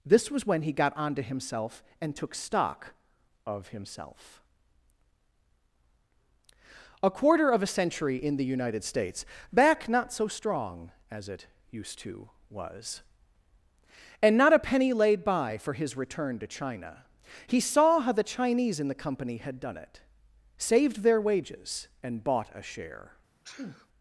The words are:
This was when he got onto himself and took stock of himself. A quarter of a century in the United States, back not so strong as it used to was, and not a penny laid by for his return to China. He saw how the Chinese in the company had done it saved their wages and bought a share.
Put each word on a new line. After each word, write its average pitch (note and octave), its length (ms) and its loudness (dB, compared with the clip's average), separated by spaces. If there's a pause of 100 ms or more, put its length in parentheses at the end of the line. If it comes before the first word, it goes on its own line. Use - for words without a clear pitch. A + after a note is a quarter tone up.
This G3+ 260 6
was C#4+ 140 -2
when E3 180 2
he D3+ 100 -2
got C#3+ 240 2
onto D3 240 -2
himself B2+ 640 -6 (160)
and D#3 180 -6
took - 180 -8
stock - 600 -2 (520)
of G#2 240 -8
himself. - 760 -16 (2500)
A G3 80 4
quarter D4+ 400 4
of G#3+ 120 4
a G3 100 -4
century D#3+ 440 0
in C#3+ 220 -2
the C3+ 80 0
United B2 380 -2
States, - 420 -4 (280)
back D4 360 4
not B3 240 0
so A3 140 -2
strong G2 640 -6 (200)
as G#2 180 -10
it F#2 180 -12 (240)
used - 280 -12
to G2+ 300 -12 (200)
was, G2+ 540 -12 (1160)
and G#3+ 160 6
not C#4+ 160 8
a D4+ 60 8
penny C4 340 2
laid G#3+ 300 4
by C#3+ 340 0
for C#3 180 -4
his C3 220 -4
return C3 420 -4
to G#2 80 -8
China. G2+ 580 -10 (420)
He B3 140 2
saw D#4+ 380 6
how B3+ 140 0
the G#3 100 2
Chinese A#3+ 560 0
in D3 80 -2
the C3+ 80 -4
company B2+ 420 -6
had C3 240 -10
done A#2+ 160 -8
it - 240 -18 (580)
saved A3+ 440 2
their A3+ 180 4
wages G3+ 680 -4 (160)
and A#2 200 -6
bought A#2+ 320 0
a G2 80 -12
share. C#2+ 540 -14 (840)